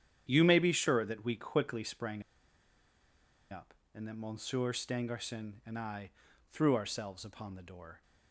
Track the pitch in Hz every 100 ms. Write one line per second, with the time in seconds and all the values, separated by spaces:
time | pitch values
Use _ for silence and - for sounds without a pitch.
0 | _ _ - 139 170 175 170 156 - 123
1 | 104 110 113 113 - - - 117 110 -
2 | 113 107 - _ _ _ _ _ _ _
3 | _ _ _ _ _ 92 - - _ 107
4 | 110 110 110 110 - 131 123 120 - 123
5 | 120 117 - 117 107 104 117 113 110 104
6 | 101 _ _ _ _ - 156 120 101 -
7 | 104 92 104 - 107 92 90 90 82 90
8 | _ _ _